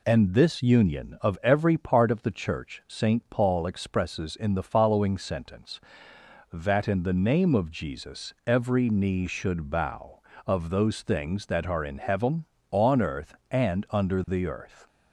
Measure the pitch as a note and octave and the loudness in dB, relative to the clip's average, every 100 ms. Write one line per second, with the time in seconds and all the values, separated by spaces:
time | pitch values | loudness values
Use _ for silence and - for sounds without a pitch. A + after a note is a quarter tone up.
0 | - A#2 G2 G2+ D#3+ - B2 A#2+ F#2+ C#2 | 4 4 4 4 4 2 4 6 6 2
1 | B1 - G#2+ F#2+ A#2 D3+ E3 D#3+ - B2 | -8 -2 -2 0 2 4 4 0 2 2
2 | A#2 A#2 A2+ - - C#2+ - - _ - | 4 0 -4 -4 -4 -4 -6 -20 _ -2
3 | A2 A#2 _ - G2 F2+ E2+ - - - | 0 0 _ 0 2 2 -4 -8 -4 -4
4 | F2 - D#2 - A2 F#2+ - A2+ A2 G#2+ | -4 -6 -10 -6 -2 -2 0 2 4 4
5 | G2+ F#2+ - D2 - - - - - - | 2 -2 -6 -10 -10 -20 -18 -20 -20 -20
6 | - - - - _ E2+ F#2 G2+ G#2 F#2+ | -20 -20 -20 -20 _ -6 0 0 2 -2
7 | F2+ F#2 G2+ D3+ F#3 A#2+ D#2+ D#2+ D#2 B1+ | 0 2 2 2 4 2 0 -8 -10 -10
8 | - C#2 - _ - B2 A#2+ B2+ B2 G#2 | -14 -14 -16 _ -2 0 2 0 2 2
9 | G2 F#2 F2+ - G2 F2 C#2+ E2 D2 - | 2 0 -2 -4 -4 -4 -4 -4 -4 -8
10 | - - _ - - F#2+ E2 F#2+ A2 - | -16 -20 _ -12 -4 -2 0 0 0 -2
11 | - F2 D2 G2+ - F2 E2 E2 D2 C#2 | -2 -2 -2 -6 -4 -4 -2 -4 -4 -8
12 | - G2 A#2+ E3 D#3 _ _ G2 A2+ C#3 | -4 0 0 -2 -8 _ _ 0 2 2
13 | F2 C#2 E2 - _ C3 A#2 F2+ - G#2 | 0 -4 -10 -20 _ -2 0 -2 -2 -2
14 | F#2+ F#2+ F2 F#2 F2 A#1+ - - - _ | 0 0 0 -2 -2 -6 -12 -20 -20 _
15 | _ | _